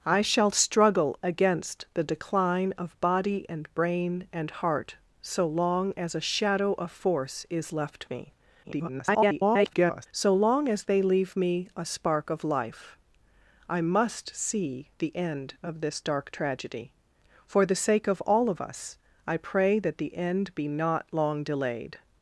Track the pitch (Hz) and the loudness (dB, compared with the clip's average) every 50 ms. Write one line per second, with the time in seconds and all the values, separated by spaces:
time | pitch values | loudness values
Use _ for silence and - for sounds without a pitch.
0 | _ 160 175 202 214 - - 247 208 202 - - - - - 220 214 214 190 185 | _ 2 2 2 2 2 2 4 4 4 4 2 0 2 6 6 6 6 6 4
1 | 156 139 - - - 180 170 - 190 190 180 156 - - - _ - _ _ 175 | 0 0 -2 -2 -4 -4 2 2 2 2 2 0 -4 -8 -12 _ -16 _ _ -4
2 | 160 - 160 - - - - 196 185 180 180 185 185 190 185 - 180 165 _ _ | -2 -2 -4 -8 -6 -2 0 0 2 2 0 0 -2 -2 -4 -6 -10 -10 _ _
3 | - 175 180 190 190 208 202 190 - - 170 156 151 - _ - 165 175 175 175 | 0 0 0 0 0 -2 -4 -4 -6 -8 -10 -10 -10 -6 _ -2 0 0 0 -2
4 | 175 175 175 180 185 _ - 170 156 151 - - - 170 151 135 - - - _ | -2 -2 -4 -6 -8 _ -8 -8 -8 -8 -6 -4 -2 0 0 -2 -4 -8 -18 _
5 | _ _ _ _ - - - - 180 156 156 170 175 175 175 180 190 196 - - | _ _ _ _ -12 -6 0 0 0 0 2 0 2 2 2 0 0 -2 -4 -4
6 | 175 165 - 160 - - - - 220 202 196 190 202 202 190 - 175 170 - - | -6 -6 -6 -4 -4 -2 -2 0 0 0 0 0 0 0 -2 -2 -4 -10 -10 -2
7 | - 190 175 143 131 135 - - - _ 170 165 156 - 160 156 147 147 - - | 0 2 2 2 -2 -4 -8 -14 -10 _ -6 -6 -4 -4 -4 -4 -6 -6 -8 -16
8 | - _ 131 123 - - _ _ _ _ _ _ _ - - 143 165 170 131 135 | -12 _ -10 -12 -12 -16 _ _ _ _ _ _ _ -8 -8 -6 -6 -6 -8 -4
9 | - - 208 208 220 202 - - 190 202 220 202 208 - - - 180 170 160 170 | 0 2 4 4 4 4 4 4 2 4 4 4 2 2 4 4 4 4 2 -2
10 | - _ - - - 202 190 190 208 220 247 285 302 269 214 202 - - 196 196 | -12 _ -8 0 2 4 4 6 4 4 4 2 2 0 -2 -2 0 0 2 2
11 | 190 190 185 190 190 185 - 190 180 180 175 175 180 - _ - 170 - - - | 4 4 2 2 2 0 0 0 0 2 0 -2 -4 -6 _ -10 -8 -8 -8 -2
12 | - 175 156 151 147 - 165 156 - 156 147 131 117 110 - - - - - _ | 0 0 0 0 0 -4 -6 -4 -2 0 0 0 -2 -4 -8 -14 -20 -20 -20 _
13 | _ _ _ _ _ _ _ _ _ _ _ _ _ - 170 175 165 165 180 208 | _ _ _ _ _ _ _ _ _ _ _ _ _ -4 -2 -2 0 2 2 2
14 | 240 220 - - - - - - - - - 214 185 139 127 127 147 _ _ _ | 2 0 -2 -8 -14 -12 -10 -6 -6 -4 -2 -2 -2 -4 -6 -8 -12 _ _ _
15 | 170 147 - 175 180 170 151 139 135 127 - _ - 170 160 160 156 147 - - | -4 -4 -2 -4 -4 -4 -4 -6 -8 -10 -14 _ -10 -10 -8 -4 -4 -4 -4 -4
16 | _ 165 147 139 - - - - 160 143 131 - - 120 - 117 113 - _ _ | _ -2 -2 -2 -4 -6 -6 -4 -2 -2 -2 -4 -6 -10 -10 -10 -10 -12 _ _
17 | _ _ _ _ _ _ _ - _ _ - 202 196 180 190 - - - 214 214 | _ _ _ _ _ _ _ -20 _ _ 2 4 4 4 2 0 4 2 2 4
18 | - 208 190 - - - 202 226 247 233 170 - - - - - - - - _ | 4 0 -2 0 2 2 4 4 4 2 0 -2 -6 -10 -10 -14 -14 -16 -16 _
19 | _ _ _ _ _ - 165 160 - - - 196 190 196 208 220 196 170 151 - | _ _ _ _ _ -4 -4 -4 -4 0 2 4 4 4 4 2 2 -2 -2 -2
20 | 160 - - - 180 175 180 196 196 190 _ - 147 147 147 151 160 165 165 156 | -8 -6 -4 -4 -2 0 0 0 -2 -2 _ -4 -4 -2 -2 0 0 0 0 -2
21 | - _ - 160 156 151 151 147 151 151 147 139 135 123 120 113 135 151 - - | -4 _ 0 0 0 2 0 -2 -4 -2 -2 0 0 -2 -2 -4 -8 -12 -14 -18
22 | _ _ _ _ | _ _ _ _